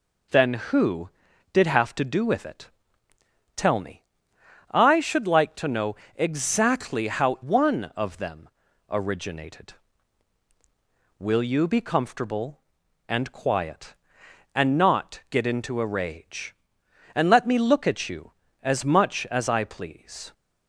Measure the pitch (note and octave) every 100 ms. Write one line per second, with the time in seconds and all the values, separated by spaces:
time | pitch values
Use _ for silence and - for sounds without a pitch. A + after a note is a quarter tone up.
0 | _ _ _ C#3+ B2+ A#2+ - C#4+ D#3 E2+
1 | F2 _ _ _ _ F#3 E3+ C3 A#2 -
2 | C3 D#3 A#3 - - - - _ _ _
3 | _ _ _ _ _ - F#3+ A#2 D#2+ -
4 | _ _ _ _ - - _ E3 B3 D#4+
5 | - D#4 G3 D#3+ D#3 - D#3 A2+ G#2+ G#2
6 | - - E3+ D3+ - - A3+ B3+ - A#2+
7 | A2 - C3+ - C3 G#3+ D4+ F#3+ F#2+ -
8 | G#2 - F2+ D#2 F2 _ _ _ _ G#2
9 | G2 F#2 F#2+ D#2+ D#2 - - - _ _
10 | _ _ _ _ _ _ _ _ _ _
11 | _ _ G2+ A2+ B2 C3+ E3 A#3 - D#3+
12 | B2 - A2 G#2+ B2+ D3 _ _ _ _
13 | - A#2 C3 - C#3 G2+ E2 D2 - _
14 | _ _ - - _ C3 C#3 C#3+ F#3+ A#2+
15 | - - _ B2+ A#2 A#2+ A#2 A#2+ A2+ G2+
16 | F2 E2 _ - - _ _ _ _ _
17 | - - E3+ A#3+ A#3 B3 A#3 C#4 - -
18 | - D#2+ D#2 _ _ _ C3 C3 C#3 F3
19 | G3+ - - B2+ A#2+ A#2 G#2 - F2 D2+
20 | - - - _ _ _